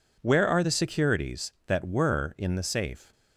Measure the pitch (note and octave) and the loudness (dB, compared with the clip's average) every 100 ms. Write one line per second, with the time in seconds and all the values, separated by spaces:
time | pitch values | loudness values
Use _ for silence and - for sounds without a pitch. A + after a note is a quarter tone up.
0 | _ _ A2+ D3 G3 E3+ E3+ - E3 - | _ _ 2 4 4 2 2 0 -2 0
1 | D3 G2+ C2+ A#1+ - _ - F#2 F#2 G#2 | 2 2 -2 -8 -12 _ -2 -2 0 0
2 | D#3 D#2 D2 - F#2 F#2 F2+ A#2+ E2+ A#1+ | 0 0 -2 -4 -2 -2 -2 -4 -4 -8
3 | - _ _ | -18 _ _